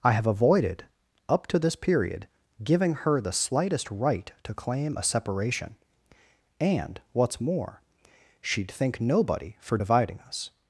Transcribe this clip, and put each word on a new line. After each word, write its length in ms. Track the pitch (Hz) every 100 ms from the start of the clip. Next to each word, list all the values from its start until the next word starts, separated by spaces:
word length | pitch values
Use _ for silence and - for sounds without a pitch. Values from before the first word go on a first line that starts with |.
I 100 | 123
have 140 | 107 110
avoided, 580 | 104 120 190 101 87 - _ _ _ -
up 180 | 170 -
to 120 | 175
this 160 | 160
period, 520 | - - 165 87 90 - _ _ -
giving 300 | 107 175 185
her 280 | 151 156 143
the 100 | 98
slightest 580 | - - 131 190 151 -
right 400 | 101 135 117 - -
to 100 | -
claim 420 | 107 - 127 151 -
a 80 |
separation; 720 | - 113 - 98 113 123 - 110 _ _ _ - _ _ _ _
and, 420 | 180 156 73 95 _
what's 280 | 120 123 -
more, 400 | 127 180 95 - _ _ _ _ _ _
she'd 300 | - - 95
think 300 | - 135 -
nobody 540 | 117 185 - - - -
for 180 | - 110
dividing 440 | 101 120 113 -
us. 300 | - - - _